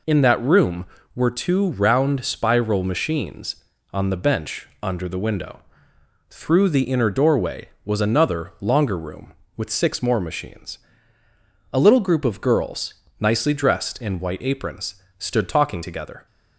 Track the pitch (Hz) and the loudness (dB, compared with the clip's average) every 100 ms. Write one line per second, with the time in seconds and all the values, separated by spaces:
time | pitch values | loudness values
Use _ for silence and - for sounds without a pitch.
0 | - 151 131 117 120 190 113 87 85 - | 2 4 4 4 4 4 4 -2 -10 -16
1 | _ - 123 120 - 185 196 101 101 123 | _ -2 -2 0 0 0 0 2 4 4
2 | 139 139 - - 113 120 110 98 92 90 | 2 -2 -4 -2 2 2 2 0 0 -4
3 | - 156 87 - - - _ _ _ 98 | -2 -4 -4 -8 -12 -12 _ _ _ -2
4 | 98 92 139 113 78 - - _ 98 90 | -2 0 0 0 -4 -12 -16 _ -6 -4
5 | 90 92 110 101 78 - _ _ _ _ | -4 -4 -2 -4 -6 -14 _ _ _ _
6 | _ _ _ - - 170 196 143 131 127 | _ _ _ -18 0 2 4 2 0 2
7 | 110 95 156 139 87 67 - _ - 104 | 2 2 2 2 0 -6 -16 _ -4 -2
8 | 104 127 160 85 80 - 101 139 139 90 | 2 2 2 0 -6 -6 0 2 2 -2
9 | 78 82 - - _ - 113 - 160 - | -6 -12 -18 -20 _ -10 -6 -2 -2 0
10 | 123 120 82 - - - - - _ _ | 0 0 -2 -8 -14 -18 -18 -18 _ _
11 | _ _ _ _ _ _ _ 127 180 254 | _ _ _ _ _ _ _ 4 6 6
12 | 185 160 123 98 127 107 80 - - - | 4 0 0 0 2 2 0 -8 -12 -14
13 | _ _ 104 117 151 147 135 87 - - | _ _ 0 2 0 2 2 0 -4 -8
14 | 110 92 90 92 131 135 85 76 - - | -6 -4 -4 -4 -4 -4 -6 -8 -12 -14
15 | _ _ - 117 95 151 143 90 82 85 | _ _ -2 -2 0 0 0 -2 -8 -8
16 | 76 - _ _ _ | -10 -14 _ _ _